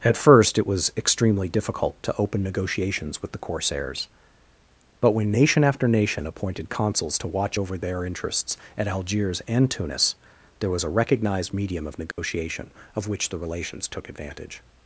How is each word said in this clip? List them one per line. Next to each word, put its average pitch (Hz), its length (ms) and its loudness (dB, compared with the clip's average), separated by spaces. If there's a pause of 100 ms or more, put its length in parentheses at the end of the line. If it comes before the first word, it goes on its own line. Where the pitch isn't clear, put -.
At 117 140 4
first 123 400 8
it 107 80 2
was 95 320 -2
extremely 101 500 2
difficult - 560 -2
to - 140 -2
open 104 240 0
negotiations 92 800 -4
with - 120 -10
the - 40 -10
Corsairs; 71 720 -4 (920)
but 117 120 6
when 107 180 2
nation 143 340 6
after 139 240 2
nation 107 380 2
appointed 80 460 -6
consuls 101 480 -2
to - 100 -4
watch 98 320 -2
over 95 220 -2
their 90 260 -4
interests - 520 -4 (200)
at 107 100 0
Algiers 95 600 -2
and 127 240 4
Tunis, - 440 -2 (440)
there 101 100 -2
was 87 140 -2
a 82 120 -4
recognized 107 560 2
medium 92 360 -4
of 76 100 -10
negotiation 82 720 -6 (260)
of 101 120 -4
which 101 220 -4
the 87 100 -6
relations 85 480 -6
took - 200 -10
advantage. 76 540 -14 (240)